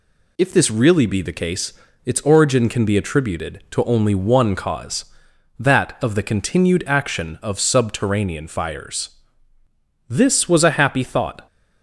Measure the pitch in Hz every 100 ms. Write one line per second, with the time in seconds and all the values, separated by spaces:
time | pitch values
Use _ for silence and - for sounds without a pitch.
0 | _ _ _ - 185 185 - 110 135 180
1 | 107 95 85 85 85 87 - - _ _
2 | - 120 147 160 151 131 117 123 107 101
3 | - 147 123 82 78 87 _ - 117 117
4 | 107 98 95 127 113 92 95 73 58 -
5 | - - _ _ _ - 117 127 90 -
6 | 123 104 - 107 - 180 180 180 - 143
7 | - - 82 82 110 92 - 127 113 -
8 | 104 101 98 78 78 - 82 71 - -
9 | - _ _ _ _ _ _ _ _ _
10 | _ 123 262 - - 170 165 143 139 131
11 | 123 131 82 - _ _ _ _